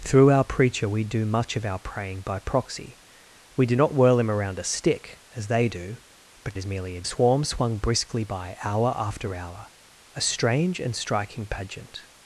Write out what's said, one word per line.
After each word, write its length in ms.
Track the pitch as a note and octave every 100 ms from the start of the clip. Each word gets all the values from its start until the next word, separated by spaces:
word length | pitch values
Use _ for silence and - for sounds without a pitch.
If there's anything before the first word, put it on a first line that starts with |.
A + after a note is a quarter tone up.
Through 300 | - C3+ C3+
our 120 | C#3
preacher 460 | C3 - B2+ - G#2+
we 160 | G#2+
do 200 | G#2+ A2+
much 300 | G#2+ A2 A#2
of 80 | -
our 160 | G#2 F#2
praying 420 | - - G2 F#2+
by 180 | F#2+ F#2+
proxy. 580 | - C3 - - - - - - - - -
We 100 | -
do 120 | B2 B2
not 160 | D3
whirl 260 | C#3+ B2+ B2
him 100 | A2
around 300 | G#2 G2 F#2
a 40 |
stick, 580 | - - E3+ - - - -
as 120 | - G#2
they 220 | A#2 A#2
do, 300 | F2+ F2+ A#2 - - - -
but 120 | A2+ G2
is 100 | F#2
merely 280 | F#2+ F#2 F2+
a 60 |
swarm 400 | F2+ - B2 C3+
swung 320 | D3+ - A#2+ G#2+
briskly 480 | A2+ A#2 - A#2+
by, 320 | G#2 F#2+ F2+ -
hour 280 | G#2+ G#2 A#2+ -
after 360 | G#2 - G#2
hour, 340 | F2+ F2 F2+ G#2+ - - - -
a 60 | -
strange 600 | - - A#2+ B2+ F3+ F3
and 120 | B2+
striking 520 | A2 - G#2+ G2+ -
pageant. 640 | G#2 - F#2+ - - - - -